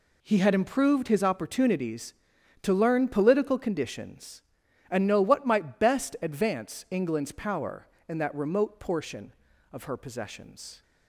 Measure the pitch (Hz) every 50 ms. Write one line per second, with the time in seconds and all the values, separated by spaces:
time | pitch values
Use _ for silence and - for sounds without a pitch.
0 | _ _ _ _ _ - 214 190 185 208 190 190 185 - - 269 277 285 285 269
1 | 247 - 214 190 196 190 190 - 165 - - - 262 254 196 143 123 113 110 117
2 | - - _ _ _ _ _ _ _ _ _ _ - 202 190 190 220 240 247 254
3 | 262 254 - 202 196 226 277 294 277 - 269 254 - 233 202 151 131 - - -
4 | 104 95 95 - - - - - _ _ _ _ _ _ _ _ _ _ 180 190
5 | 190 202 208 208 190 196 277 285 277 247 220 208 175 139 - _ 214 233 277 262
6 | - - - - - 165 147 143 208 226 170 117 107 - - - - _ 185 185
7 | 185 165 160 151 139 - - - - 208 202 160 123 95 101 101 - _ _ _
8 | _ - 165 160 151 - - 143 147 147 175 208 208 214 - _ - - 175 160
9 | - - - 107 101 - _ _ _ _ _ _ _ _ - 131 - - 127 117
10 | - 135 113 120 104 101 - - - - 98 - - - - - _ _ _ _
11 | _